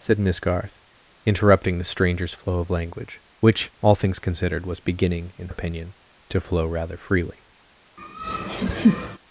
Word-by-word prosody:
said 110 - +3
Miss 95 -4 +1
Garth, 90 +2 -3 0.5
interrupting 95 -3 +5
the 90 - -4
stranger's 90 -1 0
flow 90 -2 -4
of 85 0 -3
language, 85 -1 -5 0.2
which, 110 -4 +5
all 105 - +9
things 95 -2 0
considered, 85 -1 -3
was 90 -2 -6
beginning, 90 -1 -1
in 90 - -11
opinion, 85 0 -8 0.4
to - - 0
flow 80 -2 -1
rather 80 +1 -5
freely. 90 -1 -2
90 Hz, 135 wpm, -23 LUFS, 85-95 Hz, 0.5 s, all